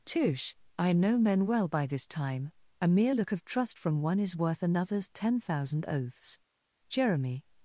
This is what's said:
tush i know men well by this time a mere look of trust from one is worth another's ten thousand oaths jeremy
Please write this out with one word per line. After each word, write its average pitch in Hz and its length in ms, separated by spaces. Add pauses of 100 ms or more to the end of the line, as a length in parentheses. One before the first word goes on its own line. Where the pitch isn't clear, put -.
tush 208 500 (220)
i 180 160
know 196 240
men 196 280
well 214 220
by 151 180
this 139 220
time 135 440 (300)
a 175 60
mere 214 280
look 226 200
of 190 120
trust - 360
from 151 240
one 175 160
is 185 180
worth 165 240
another's 185 480
ten 233 300
thousand 147 480
oaths - 520 (500)
jeremy 143 560 (180)